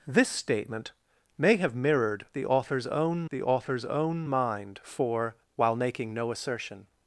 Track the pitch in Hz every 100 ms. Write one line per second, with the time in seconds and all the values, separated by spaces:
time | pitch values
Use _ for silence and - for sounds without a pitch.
0 | - 151 254 - - 110 - 110 - _
1 | _ _ _ - 160 220 175 120 139 147
2 | 110 104 - 139 - 131 127 131 120 147
3 | 160 170 165 135 - 127 - 127 117 143
4 | 160 165 156 131 123 104 101 98 - -
5 | 123 117 113 - _ - 117 117 123 -
6 | 113 110 117 113 - 117 - 98 101 _